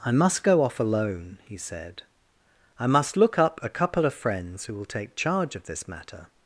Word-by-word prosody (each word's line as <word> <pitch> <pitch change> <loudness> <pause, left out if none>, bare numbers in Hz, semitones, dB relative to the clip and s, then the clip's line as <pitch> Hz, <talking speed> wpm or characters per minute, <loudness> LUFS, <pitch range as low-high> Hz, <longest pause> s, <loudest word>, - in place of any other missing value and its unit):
"I 120 - -1
must 175 +9 +4
go 180 -6 +6
off 130 - -2
alone," 105 -5 -2
he 100 - -14
said; 85 -1 -11 0.8
"I 120 - -2
must 145 +5 +3
look 225 0 +5
up 160 -1 +3
a - - -5
couple 175 -1 0
of 145 -2 +1
friends 95 -2 -5
who 115 - -9
will 100 0 -9
take 105 +1 -9
charge 185 -7 -1
of - - -13
this - - -8
matter." - - -15
120 Hz, 205 wpm, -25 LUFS, 100-160 Hz, 0.8 s, go